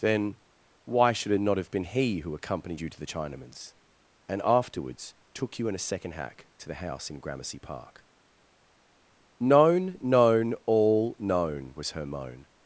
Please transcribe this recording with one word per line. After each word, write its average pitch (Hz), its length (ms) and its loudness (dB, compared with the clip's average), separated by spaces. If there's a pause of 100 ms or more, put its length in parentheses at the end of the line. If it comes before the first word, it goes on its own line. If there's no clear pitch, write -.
"Then 104 340 0 (500)
why 120 280 2
should 104 180 -4
it 101 80 4
not 101 180 2
have 92 140 -6
been 95 120 -2
he 107 360 -2
who 76 160 -8
accompanied 82 460 -6
you 82 100 -6
to - 100 -14
the 73 60 -8
Chinaman's, 67 720 -10 (560)
and 98 140 -4
afterwards 92 720 -2 (180)
took - 260 -6
you 113 80 -2
in 98 80 -2
a 90 40 -6
second 90 340 -6
hack 73 340 -12 (120)
to - 80 -16
the 78 80 -8
house 78 360 -8
in 73 80 -12
Gramercy 67 400 -10
Park?" - 460 -14 (1300)
"Known, 165 600 6
known, 117 520 6 (120)
all 110 540 4
known!" 80 560 0
was 73 160 -8
her 78 140 -8
moan. 67 420 -10 (180)